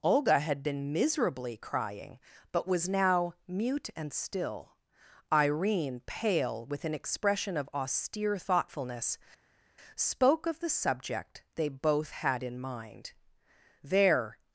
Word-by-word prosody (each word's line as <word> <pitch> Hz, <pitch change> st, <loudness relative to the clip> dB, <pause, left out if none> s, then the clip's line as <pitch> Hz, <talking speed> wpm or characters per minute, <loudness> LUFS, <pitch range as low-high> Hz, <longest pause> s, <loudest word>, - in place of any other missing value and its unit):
Olga 275 Hz, -, +6 dB
had 145 Hz, -2 st, -2 dB
been 140 Hz, -1 st, -3 dB
miserably 140 Hz, -, +1 dB
crying, -, -, -5 dB, 0.3 s
but -, -, 0 dB
was 180 Hz, -1 st, +1 dB
now 185 Hz, -3 st, +3 dB
mute 235 Hz, +10 st, -2 dB
and 155 Hz, -2 st, -6 dB
still; -, -, -4 dB, 0.5 s
Irene, 150 Hz, -, +2 dB
pale, 170 Hz, -, 0 dB
with 145 Hz, +5 st, -6 dB
an 155 Hz, -1 st, -1 dB
expression 200 Hz, +4 st, 0 dB
of 145 Hz, -2 st, -2 dB
austere 200 Hz, +10 st, -1 dB
thoughtfulness, 140 Hz, -10 st, -1 dB, 0.8 s
spoke 285 Hz, +6 st, +4 dB
of 330 Hz, -1 st, -2 dB
the 340 Hz, 0 st, -3 dB
subject -, -, -2 dB
they 155 Hz, -2 st, 0 dB
both 150 Hz, +2 st, 0 dB
had 130 Hz, -1 st, -1 dB
in 125 Hz, 0 st, -6 dB
mind. 120 Hz, -5 st, -9 dB, 0.7 s
"There 155 Hz, -, +4 dB
155 Hz, 120 wpm, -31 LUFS, 135-200 Hz, 0.8 s, Olga